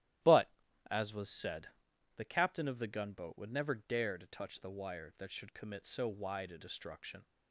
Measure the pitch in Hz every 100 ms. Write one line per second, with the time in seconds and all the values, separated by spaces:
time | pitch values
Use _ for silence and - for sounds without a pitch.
0 | _ _ 160 151 - _ _ _ - 107
1 | 107 104 101 - 98 82 - - _ _
2 | _ - 113 - 180 - 147 120 113 107
3 | 104 95 85 - 104 135 147 117 - 120
4 | 113 87 92 - 98 - 95 98 95 87
5 | 78 - 95 - 113 - 110 101 - -
6 | 120 101 98 98 92 82 90 - 85 80
7 | - 98 - _ _